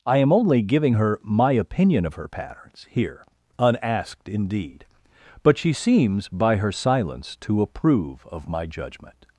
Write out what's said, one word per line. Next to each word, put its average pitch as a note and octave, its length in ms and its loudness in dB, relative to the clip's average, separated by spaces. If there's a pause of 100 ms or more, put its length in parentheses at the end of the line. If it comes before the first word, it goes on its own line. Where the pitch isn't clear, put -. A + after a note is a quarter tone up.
I B2+ 140 2
am C#3 160 4
only F3+ 300 4
giving C3 320 2
her G#2+ 280 0
my A2 300 2
opinion C3 540 2
of D#2+ 120 -4
her D#2 140 -12
patterns, - 640 -16
here. - 340 -4 (360)
Unasked A#2 680 -2
indeed; G#2 580 -4 (580)
but D3 120 6
she E3 160 -2
seems, A#2+ 540 2
by A2 300 0
her G2 160 -2
silence, F#2 720 -4
to G#2 180 0
approve G2+ 680 -2
of D#2+ 200 -12
my E2 180 -6
judgment. - 580 -14 (140)